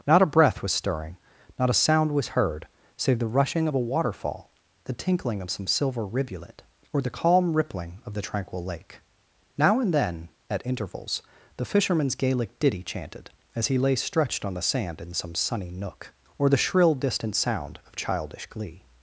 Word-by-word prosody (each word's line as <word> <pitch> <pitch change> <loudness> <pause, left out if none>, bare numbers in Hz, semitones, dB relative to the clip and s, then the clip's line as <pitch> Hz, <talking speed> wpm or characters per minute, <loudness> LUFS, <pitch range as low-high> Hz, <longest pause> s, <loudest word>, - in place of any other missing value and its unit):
Not 170 +5 +8
a 190 - +7
breath 160 -2 +5
was 100 - -1
stirring, 80 -2 -2 0.4
not 125 0 +3
a 125 - +3
sound 155 -1 +5
was 145 -5 0
heard 75 +2 0 0.3
save 130 -3 +2
the 115 - 0
rushing 140 +7 +2
of 155 -2 -1
a 125 -3 0
waterfall, 130 - -3 0.3
the - - -5
tinkling 125 - -1
of 90 -1 -7
some 95 - -4
silver 130 -5 +1
rivulet, 95 -6 -5 0.3
or 145 - +2
the 125 -2 -3
calm 175 +3 +4
rippling 95 - -2
of 110 -4 -9
the 105 - -4
tranquil 95 -3 -5
lake; 85 -2 -9 0.6
now 215 +5 +5
and 215 -9 +1
then, 85 - 0 0.2
at - - -3
intervals, 125 -6 -4 0.4
the 125 - -3
fisherman's 170 -7 +2
Gaelic 125 -5 -1
ditty 110 -12 +2
chanted, - - -9 0.3
as 115 - +2
he 135 - +1
lay 135 +1 +3
stretched 145 -1 0
on 100 -2 -3
the 90 - -6
sand 95 - 0
in 85 +1 -11
some 85 0 -3
sunny 90 -1 -1
nook; 95 +2 -9 0.3
or 140 - +4
the 140 - +5
shrill 175 +3 +5
distant 125 -6 -2
sound - - -1
of - - -26
childish - - -4
glee. 95 -4 -10
125 Hz, 185 wpm, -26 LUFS, 95-150 Hz, 0.6 s, Not